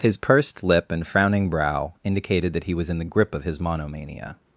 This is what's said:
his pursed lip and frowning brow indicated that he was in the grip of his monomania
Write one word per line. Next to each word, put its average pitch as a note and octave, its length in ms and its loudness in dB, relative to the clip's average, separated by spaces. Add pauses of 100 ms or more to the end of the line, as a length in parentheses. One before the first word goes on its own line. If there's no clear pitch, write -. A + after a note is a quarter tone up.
his A2 160 4
pursed - 460 2
lip E2+ 280 2
and E2 140 -2
frowning G2+ 420 2
brow D2 460 -2 (120)
indicated F#2+ 480 0
that D#2+ 100 -2
he F#2 100 -4
was E2 160 -2
in E2+ 100 -2
the E2 60 -4
grip G2+ 300 0
of D2 100 -6
his D#2+ 160 -6
monomania D2+ 760 -6 (200)